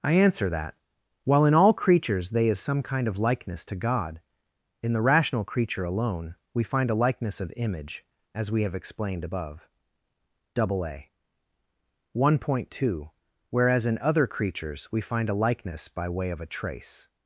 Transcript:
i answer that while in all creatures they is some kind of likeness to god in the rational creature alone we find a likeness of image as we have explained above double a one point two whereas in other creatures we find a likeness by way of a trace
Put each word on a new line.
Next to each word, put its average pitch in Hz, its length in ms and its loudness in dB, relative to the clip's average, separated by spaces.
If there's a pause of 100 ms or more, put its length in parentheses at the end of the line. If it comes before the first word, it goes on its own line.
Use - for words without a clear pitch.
i 143 100 0
answer 185 360 4
that 78 260 -4 (500)
while 143 200 6
in 147 80 6
all 185 200 8
creatures 104 580 2
they 117 160 4
is 107 120 2
some 143 220 0
kind 131 260 -2
of 98 120 -2
likeness 107 460 -2
to - 120 -6
god 92 460 -4 (600)
in 117 120 0
the 110 80 2
rational 135 420 4
creature 110 400 -2
alone 87 520 -2 (180)
we 120 100 0
find 131 260 0
a 110 40 2
likeness 113 480 0
of 87 160 -4
image 90 480 -6 (280)
as 107 160 -4
we 110 120 0
have 95 120 -2
explained 92 520 -6
above 85 440 -8 (840)
double 98 320 0
a 69 240 -10 (1040)
one 139 240 2
point 131 320 -2
two 82 400 -4 (400)
whereas 123 380 2
in 113 100 2
other 147 300 2
creatures 80 640 -6
we 110 100 0
find 113 300 -2
a 101 80 0
likeness 107 500 -2
by 87 180 -6
way 90 220 -4
of 82 120 -6
a 82 60 -10
trace - 640 -10 (180)